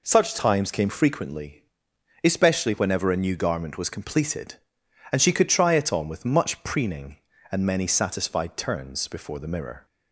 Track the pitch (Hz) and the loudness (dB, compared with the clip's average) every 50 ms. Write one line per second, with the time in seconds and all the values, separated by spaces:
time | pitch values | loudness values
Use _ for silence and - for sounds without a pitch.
0 | _ - - 226 208 - - - - 113 101 98 98 - - - 104 101 - - | _ 6 4 4 4 4 -6 0 2 4 4 4 0 -2 0 0 0 0 2 2
1 | 156 143 143 - - 69 73 76 76 76 73 _ _ _ _ _ _ _ _ _ | 2 2 2 -2 -10 -8 -8 -10 -10 -12 -16 _ _ _ _ _ _ _ _ _
2 | _ _ _ _ - 170 - - 185 165 160 - - 117 104 - 104 95 95 90 | _ _ _ _ 0 0 4 6 4 4 4 4 0 -2 2 2 2 2 2 2
3 | 92 95 90 92 95 92 92 82 95 85 85 82 85 76 - - 87 - - - | 2 2 2 2 0 -2 -2 0 0 0 0 0 -4 -6 -6 -6 -6 -6 -6 -8
4 | - - - 156 147 147 - - - - - _ _ _ _ _ _ _ _ _ | -10 -2 -2 0 0 0 -4 -8 -8 -12 -16 _ _ _ _ _ _ _ _ _
5 | - - - 135 - 180 170 - 185 - - - 180 170 170 151 139 - - 82 | -6 -4 0 2 2 2 4 4 2 2 4 2 4 4 4 2 2 0 -2 -2
6 | 76 78 82 - - 120 139 165 - - - - _ - - 156 123 101 82 71 | -2 -4 -8 -6 -2 2 2 2 2 2 -6 -8 _ -4 -2 -2 -2 -2 -4 -6
7 | 69 69 73 _ _ _ _ _ _ - - 98 95 98 95 95 92 90 - - | -10 -14 -16 _ _ _ _ _ _ -6 -2 0 0 0 0 0 0 0 0 0
8 | 104 92 - 95 - - - 87 82 82 _ - - - 113 73 67 67 65 - | 0 0 -2 -6 -6 -2 -2 -2 -2 -2 _ -6 -4 -4 -4 -6 -6 -8 -8 -8
9 | - - - - - - 73 71 69 80 87 85 71 60 60 - _ _ _ _ | -8 -6 -8 -12 -10 -10 -10 -8 -6 -6 -6 -6 -6 -8 -12 -14 _ _ _ _
10 | _ _ | _ _